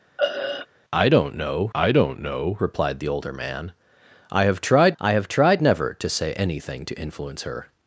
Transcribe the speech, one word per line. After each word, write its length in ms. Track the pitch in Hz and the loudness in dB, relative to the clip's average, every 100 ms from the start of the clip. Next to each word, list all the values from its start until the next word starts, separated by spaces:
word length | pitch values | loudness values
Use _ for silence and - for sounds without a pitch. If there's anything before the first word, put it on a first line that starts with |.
| _ - 587 587 554 571 - _ _ | _ -2 -2 -2 -8 -8 -14 _ _
"I 160 | 156 - | 0 4
don't 260 | 113 73 | 4 2
know 340 | - 73 71 107 | -4 -4 -2 -2
I 180 | - 90 | 0 2
don't 280 | 135 76 - | 4 2 -2
know," 360 | 71 67 78 101 | -6 -4 -4 -2
replied 400 | 92 - 73 67 | -4 0 -2 -2
the 80 | 73 | -4
older 240 | 71 69 | -4 -6
man. 400 | 67 67 65 85 - _ _ _ _ _ | -8 -8 -8 -10 -14 _ _ _ _ _
"I 140 | 92 | 2
have 180 | 98 92 | 2 2
tried 340 | - 131 180 - | 4 6 6 4
I 140 | 104 | 0
have 160 | 107 98 | 0 0
tried 320 | - 156 196 | 2 4 6
never 340 | 147 92 65 | 4 4 0
to 160 | - - | -4 -4
say 240 | - 78 | -2 -4
anything 520 | - 95 73 - 65 69 | -2 -2 -2 -6 -10 -10
to 80 | |
influence 480 | - 80 - 71 - | -8 -10 -8 -10 -8
her. 300 | - 120 - _ | -10 -10 -12 _